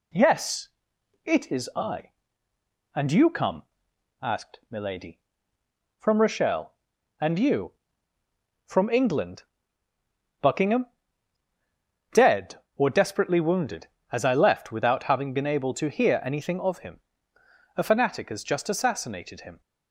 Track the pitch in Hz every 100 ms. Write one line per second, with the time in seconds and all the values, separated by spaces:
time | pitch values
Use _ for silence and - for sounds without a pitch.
0 | _ 165 247 180 - - - _ _ _
1 | _ _ - 320 - 135 120 - 214 82
2 | - _ _ _ _ _ _ _ _ 151
3 | 143 175 330 330 98 76 _ _ _ _
4 | _ _ 131 104 - - _ 110 101 92
5 | 90 - _ _ _ _ _ _ _ _
6 | - 214 214 - 127 82 85 _ _ _
7 | _ _ 156 170 277 135 85 _ _ _
8 | _ _ _ _ _ _ _ 185 214 233
9 | 254 139 90 90 _ _ _ _ _ _
10 | _ _ _ _ 139 - 196 240 247 _
11 | _ _ _ _ _ _ _ _ _ _
12 | _ - 240 104 92 - _ - 139 190
13 | 190 - 190 175 160 185 139 82 - _
14 | _ 123 127 131 190 120 - 110 120 127
15 | - 131 139 131 143 147 131 - 151 -
16 | 233 123 127 147 - 180 180 180 90 82
17 | _ _ _ _ _ _ _ - - 220
18 | 233 - - 107 - 139 - 196 254 214
19 | 127 92 85 90 - - _ _ _